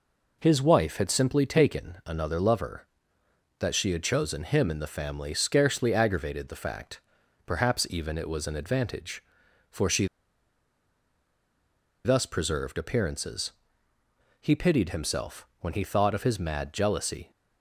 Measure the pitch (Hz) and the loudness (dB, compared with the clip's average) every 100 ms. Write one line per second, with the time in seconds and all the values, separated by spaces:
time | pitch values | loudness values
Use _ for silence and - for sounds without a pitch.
0 | _ _ _ _ 160 143 143 151 82 - | _ _ _ _ 4 4 6 6 4 0
1 | 101 - 131 147 139 160 143 - - 87 | 0 2 2 2 2 4 4 2 -6 -16
2 | - 80 78 82 98 113 - - _ _ | -8 -4 -2 2 4 2 0 -10 _ _
3 | _ _ _ _ _ _ 92 - 101 85 | _ _ _ _ _ _ -2 0 0 0
4 | - - 78 76 80 151 101 78 76 - | 0 -2 -2 -6 0 2 2 -2 -6 -6
5 | 73 73 73 78 - 143 143 - 120 101 | -6 -6 -6 -4 2 4 2 2 0 4
6 | 113 90 76 71 69 - 78 - - - | 4 2 -2 -6 -8 -8 -8 -8 -14 -20
7 | _ _ _ _ - 87 123 120 - 87 | _ _ _ _ -6 0 2 0 -2 -4
8 | 78 78 78 78 73 76 71 131 120 - | -4 -4 -4 -4 -4 -6 -2 -2 -2 -6
9 | - - _ _ _ _ _ - 95 - | -10 -14 _ _ _ _ _ -2 0 2
10 | 98 _ _ _ _ _ _ _ _ _ | 0 _ _ _ _ _ _ _ _ _
11 | _ _ _ _ _ _ _ _ _ _ | _ _ _ _ _ _ _ _ _ _
12 | - 127 - - 78 71 67 - - 123 | 2 2 2 -4 -2 -4 -4 -8 -2 -2
13 | 90 73 - - - _ _ _ _ _ | -2 -4 -8 -8 -10 _ _ _ _ _
14 | _ _ _ _ - 147 180 147 85 82 | _ _ _ _ 0 2 4 2 0 -2
15 | 73 71 57 - - _ 87 101 95 104 | -4 -4 -6 -14 -20 _ -6 -4 0 2
16 | 101 101 127 101 80 73 71 - 104 82 | 2 2 -2 -2 -4 -4 -6 -2 0 0
17 | - - - _ _ _ | -4 -8 -14 _ _ _